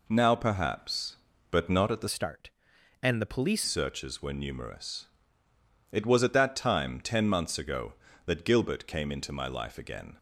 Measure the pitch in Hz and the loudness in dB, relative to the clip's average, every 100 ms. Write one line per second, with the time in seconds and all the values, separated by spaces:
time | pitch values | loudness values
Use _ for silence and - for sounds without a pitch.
0 | _ 113 117 120 117 95 76 - - - | _ 4 4 4 2 0 -2 -4 -6 -6
1 | - - _ _ _ 85 85 92 107 113 | -8 -14 _ _ _ 0 4 2 4 0
2 | - - 78 73 - _ _ _ _ _ | -4 -4 -6 -6 -20 _ _ _ _ _
3 | 127 117 104 - 143 214 - 85 67 - | 0 0 -2 -2 -2 0 -2 -2 -2 -6
4 | 65 - 71 69 69 64 58 50 - - | -10 -8 -6 -4 -6 -6 -10 -12 -12 -12
5 | - _ _ _ _ _ _ _ _ 117 | -14 _ _ _ _ _ _ _ _ -4
6 | 107 123 123 131 135 - 127 90 65 64 | 4 6 6 4 2 2 0 2 0 -6
7 | - 113 107 92 80 - 73 67 55 - | -2 0 2 2 0 -6 -4 -4 -6 -14
8 | - - - 85 - 117 92 67 - 80 | -20 -12 -4 -2 4 4 4 -4 -4 -4
9 | 73 69 65 69 65 64 57 - 58 52 | -2 -4 -6 -6 -6 -6 -8 -10 -12 -12
10 | 50 50 | -12 -18